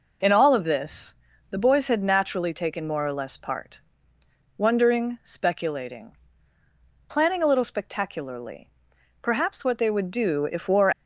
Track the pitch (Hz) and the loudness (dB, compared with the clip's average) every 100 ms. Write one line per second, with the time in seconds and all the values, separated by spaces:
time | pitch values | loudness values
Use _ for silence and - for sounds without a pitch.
0 | _ _ 196 202 277 247 160 139 151 - | _ _ 4 6 6 4 2 -2 -2 -4
1 | - _ _ _ _ 196 240 285 269 220 | -6 _ _ _ _ 0 2 2 2 0
2 | 196 190 190 190 175 160 165 165 156 151 | 2 0 0 -4 -4 -4 -6 -4 -4 -2
3 | 147 143 135 - - 123 - - _ _ | -2 -4 -8 -8 -6 -8 -8 -20 _ _
4 | _ _ _ _ _ - 214 233 240 240 | _ _ _ _ _ -2 0 4 4 2
5 | 240 240 - - 175 170 165 147 127 117 | -2 -8 -10 -2 -2 -2 -6 -6 -10 -12
6 | 110 _ _ _ _ _ _ _ _ _ | -18 _ _ _ _ _ _ _ _ _
7 | _ 294 330 370 311 262 240 - - - | _ 0 0 2 2 2 0 -6 -8 -6
8 | 196 170 135 123 120 - - _ _ _ | -6 -6 -10 -10 -12 -14 -20 _ _ _
9 | _ _ - 226 359 - 262 240 220 208 | _ _ -4 -2 -2 -2 -4 0 0 0
10 | 185 220 214 147 147 170 - 196 190 - | -2 -2 0 0 -2 -4 0 4 4 2